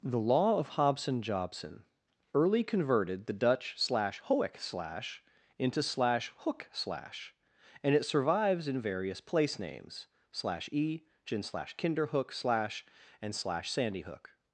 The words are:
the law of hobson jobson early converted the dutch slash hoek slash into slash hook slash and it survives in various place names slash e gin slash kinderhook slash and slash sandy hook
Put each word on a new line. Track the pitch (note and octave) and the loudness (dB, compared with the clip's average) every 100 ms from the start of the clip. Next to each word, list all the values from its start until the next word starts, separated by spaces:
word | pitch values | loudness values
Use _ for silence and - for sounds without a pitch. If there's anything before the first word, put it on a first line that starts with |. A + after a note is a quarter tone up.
the | C3+ A#2+ | 0 0
law | A2 C#3 G#3 G3 | 4 4 6 2
of | D3+ | 0
hobson | - C#3+ C3+ - B2+ | 2 2 2 -2 -2
jobson | G#2+ G2 F2+ - D#2+ - - _ _ _ _ | 0 -2 -2 -6 -12 -14 -20 _ _ _ _
early | C#3 E3+ A3 | 4 6 4
converted | A3+ G3+ C#3 A#2 F#2 F#2 A2 | 2 2 4 4 4 -2 -4
the | |
dutch | G2+ A#2+ C3 - - | 2 4 4 0 -4
slash | - A#2+ G2+ | 0 2 0
hoek | - - - - - | -2 0 0 0 -4
slash | - F2+ D#2+ F2 - - _ _ _ - | -8 -6 -6 -6 -8 -12 _ _ _ -2
into | B2+ D3+ | -2 0
slash | C#3+ - B2 A#2+ - - | -2 0 2 2 -2 -6
hook | E4 - - | -6 -6 -10
slash | - - D#2+ - - - _ _ _ - - | -8 -6 -8 -10 -14 -14 _ _ _ -20 -2
and | C#3+ | 2
it | D3 | 4
survives | - D3+ C3+ F#3+ G#3 F3+ D3 | 4 2 2 2 2 0 0
in | C3 | -2
various | G#2+ F#2 F#2+ F#2+ | -2 -2 -2 -6
place | - E3 D3 - | -2 0 2 -2
names | F2 B1+ - - - _ _ | -8 -10 -16 -18 -20 _ _
slash | - G#2 E2+ - | -6 -4 -4 -4
e | D3 D#3 D#3+ _ _ | -2 -2 -4 _ _
gin | - G#2+ | -6 -4
slash | F#2+ E2+ D2 | -4 -6 -8
kinderhook | - E3+ D#3 D3+ D3 C3 | -4 -2 0 0 -2 -2
slash | - B2+ A2+ G#2+ - - - - - | -4 0 2 0 -6 -14 -20 -20 -10
and | G#2+ | -8
slash | G#2 G2 E2+ - | -4 -2 -4 -2
sandy | - A#2 F#2+ | -2 0 -2
hook | E2+ D2 - _ _ | -8 -14 -16 _ _